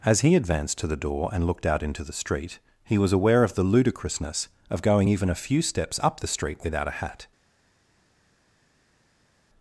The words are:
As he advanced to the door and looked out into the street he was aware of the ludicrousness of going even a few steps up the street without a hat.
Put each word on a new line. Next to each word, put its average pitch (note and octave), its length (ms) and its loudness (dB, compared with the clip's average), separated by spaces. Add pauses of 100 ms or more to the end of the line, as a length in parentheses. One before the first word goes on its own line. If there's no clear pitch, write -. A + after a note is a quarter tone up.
As A2 180 4
he D#3+ 140 6
advanced F2 440 0
to F2 80 -4
the D#2 80 -2
door D2 360 -4
and F2 140 0
looked E2+ 200 -2
out D#2 180 0
into D2 200 -6
the C#2+ 100 -12
street - 440 -6 (260)
he A2+ 140 0
was G2 160 4
aware A2 300 6
of G#2 100 0
the F#2+ 100 -2
ludicrousness F#2+ 840 0 (240)
of F2 100 -4
going G#2 280 4
even G2+ 200 2
a E2+ 160 -2
few C#3+ 160 0
steps - 420 -4
up - 200 -2
the - 120 -6
street D2+ 300 -6
without D2 240 -2
a - 140 -8
hat. - 240 -10 (2250)